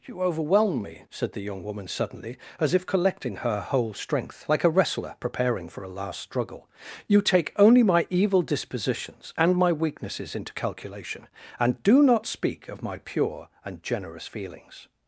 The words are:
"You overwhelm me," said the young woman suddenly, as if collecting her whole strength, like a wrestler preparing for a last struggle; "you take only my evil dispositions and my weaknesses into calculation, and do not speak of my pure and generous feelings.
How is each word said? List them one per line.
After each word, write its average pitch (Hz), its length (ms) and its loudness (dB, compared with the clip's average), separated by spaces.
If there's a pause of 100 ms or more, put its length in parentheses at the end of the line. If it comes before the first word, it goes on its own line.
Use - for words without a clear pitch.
"You 185 160 -6
overwhelm 170 580 2
me," 95 300 -12
said - 220 -4
the 101 100 -6
young 101 200 -6
woman 101 240 -6
suddenly, - 520 -6 (200)
as 147 140 2
if 180 140 0
collecting 180 500 0
her 107 240 -2
whole 113 320 -2
strength, - 560 -6
like 156 140 2
a 175 60 4
wrestler 151 500 0
preparing 113 500 -2
for - 140 -12
a 95 120 -10
last 98 260 -8
struggle; - 460 -8 (400)
"you 202 140 6
take 185 340 0
only 233 280 8
my 170 260 4
evil 185 320 4
dispositions - 960 -4
and 175 180 4
my 180 160 2
weaknesses 147 640 -4
into 104 180 -6
calculation, 98 760 -8 (320)
and 123 240 0
do 254 180 6
not 247 240 4
speak - 420 -6
of 92 140 -10
my 98 160 -6
pure 82 520 -4 (140)
and 95 200 -10
generous 92 420 -6
feelings. - 640 -12 (200)